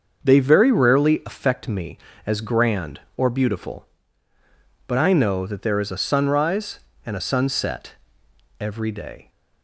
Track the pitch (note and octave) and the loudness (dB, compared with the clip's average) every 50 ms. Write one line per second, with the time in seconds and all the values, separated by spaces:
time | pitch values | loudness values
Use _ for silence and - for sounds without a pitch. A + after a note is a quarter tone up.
0 | _ _ _ _ - C3+ C3+ C#3+ B2+ C3+ D3+ F3+ A#3 C4+ B3 E3 B2+ A#2+ B2+ C#3+ | _ _ _ _ 4 6 6 6 6 6 6 6 6 4 4 4 4 4 4 4
1 | D3 D#3 D#3 D3+ - - - - - C3+ B2 - - B2 G#2 G2 E2+ D2+ - _ | 4 2 0 0 -4 -12 -18 -2 -2 -2 -2 -2 -4 -6 -4 -4 -4 -8 -12 _
2 | - - - - - - A2 G#2 A2 G#2+ A#2+ A2+ A#2+ A#2 G#2+ F#2+ E2+ D2 D2 - | -20 -20 -20 -10 -4 -4 -4 -4 -4 -2 0 2 2 2 0 -2 -4 -8 -12 -16
3 | - _ _ - C3 B2+ A#2+ C3+ C3 A#2+ G2+ F2 - - - - - _ _ _ | -20 _ _ -2 -2 -2 0 0 0 0 -2 -4 -6 -10 -12 -12 -16 _ _ _
4 | _ _ _ _ _ _ _ _ _ _ _ _ _ _ _ _ _ - B2 B2+ | _ _ _ _ _ _ _ _ _ _ _ _ _ _ _ _ _ -4 -2 0
5 | D3+ F#3 G3 D#3+ A#2 G#2 G2 F#2 F#2 G2+ G#2 G2 - A#2 G#2 G#2 G#2 - F#2+ F2 | 2 2 2 2 2 2 0 -2 -4 -6 -8 -4 -2 -2 0 0 -2 -4 -6 -8
6 | - - C#3+ C#3 C#3+ C#3 C#3+ C#3+ D3+ D#3+ F#3 G#3+ G#3 - - - _ _ _ _ | -4 -2 0 0 0 0 0 0 0 0 -2 -4 -6 -8 -16 -18 _ _ _ _
7 | _ A#2 G#2 F#2 - - - B2+ C3 C#3 - - - F2 B1 - - - - _ | _ -8 -8 -8 -6 -2 -2 -2 -2 -2 -2 -4 -4 -4 -6 -8 -12 -20 -20 _
8 | _ _ _ _ _ _ _ _ _ _ _ _ G#2+ G#2+ G#2 A2+ A2 A2 G#2 F#2+ | _ _ _ _ _ _ _ _ _ _ _ _ -8 -8 -4 -4 -4 -4 -4 -6
9 | D#2 B1+ A#1 A#1 - _ _ _ _ _ _ _ | -12 -12 -14 -16 -20 _ _ _ _ _ _ _